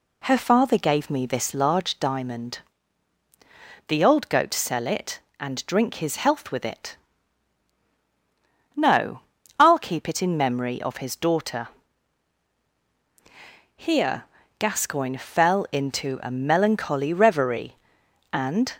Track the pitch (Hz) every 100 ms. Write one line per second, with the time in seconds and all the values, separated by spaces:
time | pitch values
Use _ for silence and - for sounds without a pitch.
0 | _ _ - 262 - 240 269 214 156 151
1 | - 139 127 123 - 139 139 180 180 -
2 | 139 135 127 117 120 - _ _ _ _
3 | _ _ _ _ _ - - - - 156
4 | 196 302 - 143 - - - 123 120 196
5 | - - _ _ 139 131 - 196 233 -
6 | 151 - 262 302 - 127 117 - - -
7 | _ _ _ _ _ _ _ _ _ _
8 | _ _ _ _ _ _ _ 285 302 139
9 | - 127 _ _ _ - 311 339 - 160
10 | - - 185 160 135 123 123 123 - -
11 | 131 - 165 165 - 120 117 _ _ _
12 | _ _ _ _ _ _ _ _ _ _
13 | _ _ _ - - - _ _ - 311
14 | 143 - - _ _ _ 214 - - 143
15 | 131 131 - - 165 196 - 139 139 -
16 | 139 131 123 127 139 165 208 220 - 143
17 | 143 175 226 160 127 117 - _ _ _
18 | _ _ _ 147 131 180 254